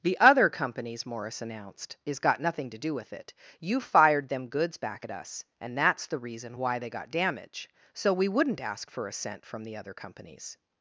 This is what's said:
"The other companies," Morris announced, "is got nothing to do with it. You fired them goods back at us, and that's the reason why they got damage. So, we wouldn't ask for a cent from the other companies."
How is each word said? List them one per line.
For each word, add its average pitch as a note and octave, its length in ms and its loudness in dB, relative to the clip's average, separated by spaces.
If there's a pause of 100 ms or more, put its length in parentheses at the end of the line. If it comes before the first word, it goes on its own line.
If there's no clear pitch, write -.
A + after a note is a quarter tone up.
"The F3+ 160 2
other B3 300 10
companies," A#2+ 560 -4
Morris A2+ 360 -6
announced, A2 640 -10
"is C#3+ 120 -2
got C3+ 220 4
nothing C#3+ 320 -2
to A2 60 -12
do D3+ 160 -4
with A2+ 200 -8
it. - 200 -14 (260)
You G#3 200 -2
fired D3+ 500 6
them C3 200 -4
goods D#3 300 -2
back G#2+ 260 -8
at A2+ 60 -10
us, - 340 -10 (160)
and A#2+ 160 -8
that's D#3+ 300 2
the C#3+ 140 -6
reason A#2+ 380 -10
why B2 220 -2
they A#2+ 120 -8
got A2 200 -10
damage. D#3+ 600 -4 (240)
So, G3 180 2
we F#3+ 160 2
wouldn't A3 320 0
ask G#2+ 300 -8
for G#2+ 180 -6
a - 40 -8
cent - 340 -10
from A2 180 -10
the A2 100 -10
other G2 200 -12
companies." - 640 -16 (220)